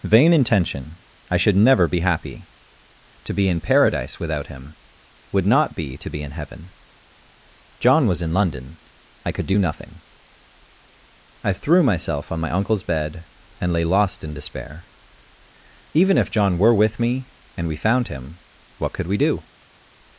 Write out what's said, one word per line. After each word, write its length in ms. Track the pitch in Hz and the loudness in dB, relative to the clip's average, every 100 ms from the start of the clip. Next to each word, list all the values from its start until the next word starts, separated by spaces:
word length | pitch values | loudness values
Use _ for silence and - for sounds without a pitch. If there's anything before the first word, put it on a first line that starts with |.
Vain 300 | 87 113 160 | 4 4 6
intention! 640 | 170 123 101 85 73 67 82 _ _ _ | 4 4 2 0 -4 -10 -16 _ _ _
I 80 | 90 | 0
should 180 | 113 | 2
never 320 | 95 120 120 85 | 4 4 4 2
be 120 | 87 | 2
happy! 500 | 90 82 71 57 - _ _ _ _ _ _ _ | 0 -2 -4 -12 -16 _ _ _ _ _ _ _
To 100 | - | -6
be 120 | 98 95 | 0 0
in 140 | 87 | 0
Paradise 580 | - 135 127 71 65 - | 2 2 2 0 -6 -8
without 280 | 80 76 71 | -4 -4 -6
him, 280 | 67 71 - _ _ _ _ _ | -12 -14 -18 _ _ _ _ _
would 140 | 98 | -2
not 300 | 92 135 151 | 2 2 0
be 200 | - 73 65 | -4 -6 -6
to 120 | - | -8
be 140 | 76 | -6
in 80 | 73 | -6
Heaven! 400 | 73 73 - 87 - _ _ _ _ _ _ _ _ _ _ | -8 -8 -10 -16 -20 _ _ _ _ _ _ _ _ _ _
John 280 | 120 151 117 | 2 4 2
was 120 | 85 | 0
in 140 | 82 | 0
London; 460 | 87 95 71 65 85 _ _ _ _ | 2 0 -2 -10 -16 _ _ _ _
I 80 | 87 | -6
could 140 | 82 | -4
do 140 | 78 101 | 0 2
nothing! 420 | 90 - - 85 _ _ _ _ _ _ _ _ _ _ _ _ _ _ | 0 -2 -14 -16 _ _ _ _ _ _ _ _ _ _ _ _ _ _
I 100 | 107 | -4
threw 300 | 95 - 180 | -2 2 4
myself 480 | 143 85 - 73 - | 4 0 -2 -4 -4
on 80 | 82 | -4
my 100 | 80 | 0
uncle's 320 | 85 98 107 | -2 0 -2
bed, 440 | - 80 76 82 - _ - - | 0 -2 -2 -8 -16 _ -20 -4
and 120 | 87 | -2
lay 120 | 85 | 0
lost 400 | 82 95 98 - | 2 2 2 -2
in 100 | 78 | -8
despair! 540 | 73 - 67 60 78 - _ - - - _ - _ - - _ | -8 -8 -10 -12 -14 -18 _ -20 -20 -20 _ -20 _ -20 -20 _
Even 240 | 156 190 156 | 0 4 2
if 140 | 95 | 2
John 260 | 107 101 87 | 2 2 4
were 160 | 107 | 4
with 260 | 107 107 - | 6 2 2
me, 280 | 120 127 127 _ - | -2 -2 -6 _ -14
and 120 | - 85 | -6 -4
we 80 | |
found 320 | 78 110 123 120 | -2 0 0 -2
him, 320 | 67 65 87 _ _ _ _ | -6 -10 -14 _ _ _ _
what 140 | 76 | -6
could 120 | - | -4
we 120 | 85 101 | -4 0
do? 260 | 156 87 - _ _ _ _ _ _ | 0 -2 -8 _ _ _ _ _ _